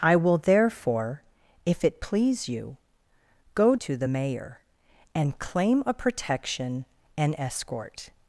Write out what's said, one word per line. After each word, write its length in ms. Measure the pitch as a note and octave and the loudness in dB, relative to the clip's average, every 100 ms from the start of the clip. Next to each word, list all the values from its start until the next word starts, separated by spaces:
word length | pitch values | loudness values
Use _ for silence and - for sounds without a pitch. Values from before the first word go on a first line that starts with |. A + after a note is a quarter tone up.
I 140 | D#3+ | 6
will 240 | F3 E3+ F3 | 4 4 2
therefore, 800 | F#3 G3 A3+ - - A2+ A2+ C#3 _ _ _ _ | 4 4 4 0 -2 -2 -4 -8 _ _ _ _
if 180 | - F3 | -2 2
it 180 | D#3+ - | 0 -2
please 480 | - G#3 B3+ B3+ - | -4 0 0 0 -6
you, 280 | A2+ A2 C#3 _ _ _ _ _ _ _ | -8 -8 -16 _ _ _ _ _ _ _
go 220 | - A3 C4 | 2 4 4
to 220 | - C3 | -2 -4
the 100 | |
Mayor, 560 | C3 C3+ C#3 B2 - B2 _ _ _ _ _ | -2 -2 -2 -4 -10 -18 _ _ _ _ _
and 240 | E3 C#3+ - | -2 -2 -2
claim 460 | - F3+ G3 C4+ B3+ | -4 0 2 2 0
a 80 | |
protection 880 | B3 B3 - - C3 - - B2+ B2+ C3 _ _ - | -2 -2 -2 -4 -4 -4 -8 -6 -6 -8 _ _ -2
and 200 | D3+ D3+ | -2 -2
escort. 720 | C3 - - A#2+ - - - _ | -6 -6 -8 -10 -10 -16 -20 _